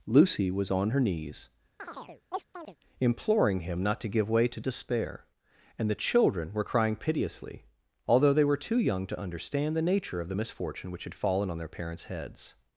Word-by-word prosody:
Lucy 120 - +6
was 95 +1 -1
on 95 +3 +1
her 135 +4 +2
knees, 80 - -2 1.5
imploring 120 - +3
him 85 +1 -4
not 105 +2 0
to 115 - -4
give 110 0 0
way 115 +1 +4
to 120 - -10
despair; 125 -2 -3 0.5
and 110 - -1
the 105 - +1
children 95 - +2
were 105 0 0
crying 110 0 +1
piteously, 155 +8 -4 0.4
although 140 +4 +6
they 150 +1 +5
were 145 0 +3
too 225 +11 -2
young 95 - +1
to - - -6
understand 100 - -3
the 160 - +1
nature 175 - 0
of 85 - -8
the 95 - -4
misfortune 100 -3 -4
which 90 - -8
had - - -9
fallen 95 0 0
on 85 - -5
their 80 -1 -7
parents' 85 +1 -8
heads. - - -10
105 Hz, 180 wpm, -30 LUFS, 95-140 Hz, 1.5 s, Lucy